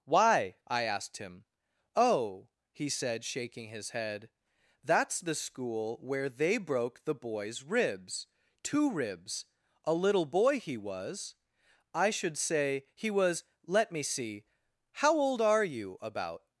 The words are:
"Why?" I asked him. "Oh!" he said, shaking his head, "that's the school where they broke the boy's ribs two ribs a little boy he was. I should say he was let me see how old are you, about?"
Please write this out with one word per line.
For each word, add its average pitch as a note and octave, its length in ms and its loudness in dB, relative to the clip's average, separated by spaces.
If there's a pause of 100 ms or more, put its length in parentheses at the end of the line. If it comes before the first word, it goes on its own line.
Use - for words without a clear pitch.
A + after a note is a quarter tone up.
"Why?" D#3+ 500 4 (120)
I A#2+ 160 0
asked G#2 340 -2
him. F#2 280 -14 (500)
"Oh!" A#2+ 540 2 (220)
he D3 180 -6
said, A#2+ 340 -4
shaking A#2+ 460 -8
his G#2+ 220 -10
head, G#2+ 380 -6 (540)
"that's F#3+ 360 2
the E3 160 -2
school A2+ 680 -6
where C3+ 280 -4
they D#3 280 0
broke C3 480 -2
the D3+ 100 -2
boy's A2+ 480 -6
ribs C#3 640 -4 (360)
two D4 280 2
ribs G2+ 540 -4 (380)
a D#3+ 100 2
little F#3 320 4
boy A3 340 4
he C#3 180 -6
was. G2+ 580 -8 (580)
I F3+ 160 4
should E3+ 280 -2
say C#3 480 0 (100)
he A3 140 -4
was F#3+ 340 2 (220)
let G#3 260 2
me D#3 120 -4
see A2 420 -4 (480)
how D4+ 240 4
old C4+ 240 2
are G#3+ 220 4
you, A2 380 -4
about?" F#2+ 420 -8 (180)